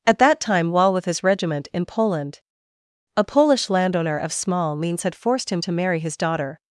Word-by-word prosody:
At 225 Hz, -1 st, +5 dB
that 295 Hz, +5 st, +6 dB
time 180 Hz, -, +1 dB
while 185 Hz, +2 st, +4 dB
with 185 Hz, 0 st, -2 dB
his 175 Hz, -1 st, -3 dB
regiment 180 Hz, -7 st, 0 dB
in 175 Hz, 0 st, -2 dB
Poland, 170 Hz, -10 st, -3 dB, 0.7 s
a 210 Hz, -, +4 dB
Polish 280 Hz, 0 st, +3 dB
landowner 185 Hz, -5 st, 0 dB
of 165 Hz, +1 st, -5 dB
small 175 Hz, -5 st, -2 dB
means 170 Hz, +4 st, -4 dB
had 185 Hz, -3 st, -3 dB
forced 245 Hz, +2 st, -2 dB
him 180 Hz, -3 st, -2 dB
to 175 Hz, -, -4 dB
marry 175 Hz, -1 st, 0 dB
his 160 Hz, -1 st, -6 dB
daughter. 160 Hz, -3 st, -3 dB
180 Hz, 195 wpm, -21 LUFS, 165-200 Hz, 0.7 s, that